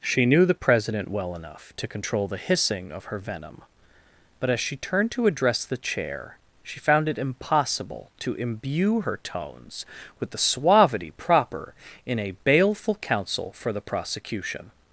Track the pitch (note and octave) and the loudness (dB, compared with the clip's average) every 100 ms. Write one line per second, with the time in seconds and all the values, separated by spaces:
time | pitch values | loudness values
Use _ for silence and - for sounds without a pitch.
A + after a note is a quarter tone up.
0 | - - B2 D3+ F3+ F3 - A#2 - G#2+ | 0 2 6 6 6 2 4 4 4 -4
1 | - G2+ F2+ F2 D#2+ D#2 - - - G#2+ | -4 -4 -4 -8 -10 -16 -16 -10 -8 -6
2 | - A2 G2 F#2+ - F#3 - G2 F2+ E2 | -2 -2 -2 -4 0 0 0 -2 -6 -12
3 | - G#2 G#2 F2 D#2 - - _ _ _ | -8 -8 -8 -10 -12 -18 -20 _ _ _
4 | _ _ _ _ B2+ A#2+ - C#3 - F#3 | _ _ _ _ 0 0 -2 -6 -2 0
5 | A3+ - A3+ C#3+ B2+ - - B2+ - - | 0 2 2 4 0 0 -4 -6 -4 -4
6 | D2+ C#2 - - _ _ - - - D3+ | -4 -8 -12 -18 _ _ -18 -4 4 4
7 | D#3 - C3+ B2+ - D#3 C#3 - - A1+ | 4 -2 -4 -6 2 2 2 -4 -6 -10
8 | - _ - - A#2+ A2 C3+ D3+ G3 A3+ | -14 _ -4 -2 -4 -4 -4 0 2 2
9 | D3+ G2 - F2+ D2+ B1 A#1 - - - | 0 -4 -6 -6 -8 -12 -16 -14 -14 -16
10 | - _ - - - - D3+ G#3+ F3 A2 | -20 _ -8 -2 -2 2 6 8 6 4
11 | D#2+ - - E3 B2 E2 - - - - | -6 -10 2 4 4 -8 -10 -16 -20 -14
12 | - A#2 G2+ F2+ - D3+ G3 G#3 - G#3 | -4 -4 -4 -2 4 6 4 2 -4 -4
13 | - A2 F#2+ - F2+ - A#2+ G2+ - F#2+ | 0 -2 0 -6 -6 -6 -4 -4 -4 -4
14 | F2+ G#2 - G#2+ - - - _ _ | -4 -10 -6 -6 -6 -8 -12 _ _